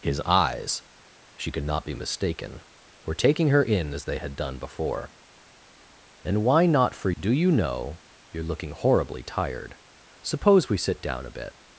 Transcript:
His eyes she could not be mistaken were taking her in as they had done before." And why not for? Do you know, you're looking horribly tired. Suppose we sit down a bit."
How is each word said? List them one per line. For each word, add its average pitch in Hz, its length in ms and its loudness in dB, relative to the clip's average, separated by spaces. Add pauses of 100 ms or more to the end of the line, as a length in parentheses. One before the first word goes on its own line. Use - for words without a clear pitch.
His 71 240 0
eyes 67 580 0 (520)
she - 160 -6
could 73 120 -4
not 76 220 -2
be 76 100 -6
mistaken 60 640 -6 (440)
were - 100 -4
taking 151 340 4
her 143 140 4
in 85 300 0
as 69 120 -6
they 73 120 -4
had 71 180 -8
done 69 220 -6
before." 67 540 -6 (1120)
And 104 180 0
why 147 220 6
not 139 300 4
for? - 240 -2
Do 92 120 -2
you 165 220 4
know, 73 480 0 (320)
you're 82 100 -6
looking 78 300 -4
horribly 80 500 0
tired. 65 540 -6 (440)
Suppose 196 480 4
we 104 80 2
sit - 240 -2
down 65 240 -6
a 58 60 -10
bit." 57 240 -12 (240)